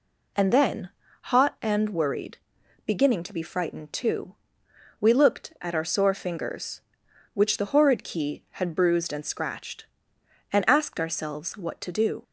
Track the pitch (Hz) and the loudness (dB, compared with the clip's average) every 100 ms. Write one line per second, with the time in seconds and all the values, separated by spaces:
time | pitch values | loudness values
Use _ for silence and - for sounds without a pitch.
0 | _ _ _ - 196 240 226 - 180 _ | _ _ _ 0 4 4 4 -2 -10 _
1 | _ _ - 247 285 - 220 208 214 175 | _ _ 2 4 4 0 -2 0 0 0
2 | 147 117 - - _ _ _ _ - 202 | 0 -2 -8 -16 _ _ _ _ -4 2
3 | 269 190 175 196 156 180 175 156 151 - | 2 2 -2 -8 -4 -4 -4 -6 -10 -2
4 | 240 165 - - _ _ _ _ - _ | -2 -2 -6 -16 _ _ _ _ -20 _
5 | 214 240 285 - - - 175 160 160 - | 4 6 4 2 -18 -10 -4 -4 -2 2
6 | 196 190 180 170 131 - - - _ _ | 2 0 -6 -6 -6 -8 -12 -14 _ _
7 | _ _ _ - 202 - 202 285 294 233 | _ _ _ 0 0 0 2 4 4 2
8 | - 170 147 147 _ - 180 160 175 170 | -2 -4 -4 -6 _ -4 -4 2 2 2
9 | 165 151 - - 151 - - - - _ | -2 -8 -8 -6 -6 -6 -12 -16 -18 _
10 | _ _ _ _ _ 208 - 285 302 - | _ _ _ _ _ 0 4 2 0 -6
11 | 165 - 156 151 175 214 170 - - 175 | -6 -4 -6 -6 -10 -8 -8 -6 -6 -2
12 | 220 147 _ | -2 -2 _